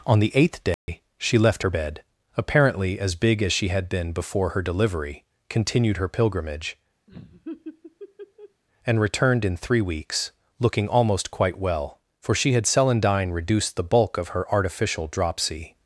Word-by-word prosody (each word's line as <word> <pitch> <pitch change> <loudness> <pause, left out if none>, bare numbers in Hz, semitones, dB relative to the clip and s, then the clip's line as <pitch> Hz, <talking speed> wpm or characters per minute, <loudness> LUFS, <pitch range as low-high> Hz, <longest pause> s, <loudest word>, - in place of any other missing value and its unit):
On 115 -4 +4
the 105 +1 +3
eighth 150 +5 +3
day - - -4 0.2
she - - +3
left 110 -2 +3
her 95 - 0
bed, 75 -4 -5 0.3
apparently 100 -10 +2
as 95 -2 -1
big 110 +4 +2
as 95 -5 +1
she 100 - +1
had 95 0 -2
been 90 -2 -4
before 90 +2 -2
her 95 - -2
delivery, 85 -6 -2 0.2
continued 110 0 +1
her 95 0 -2
pilgrimage, 85 -8 -2 2.1
and 115 -3 +2
returned 120 +2 +2
in 90 -3 -1
three 115 +5 +1
weeks, 85 -6 -3 0.3
looking 105 -1 +1
almost 110 -6 +2
quite - - 0
well, - - -4 0.2
for - - -1
she 140 - +3
had 120 -4 +2
celandine 105 -8 +3
reduced 85 +6 -1
the - - -1
bulk 110 +1 +2
of 90 0 -4
her 90 +1 -5
artificial 90 -5 -1
dropsy. 80 -1 -3
100 Hz, 155 wpm, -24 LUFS, 85-115 Hz, 2.1 s, On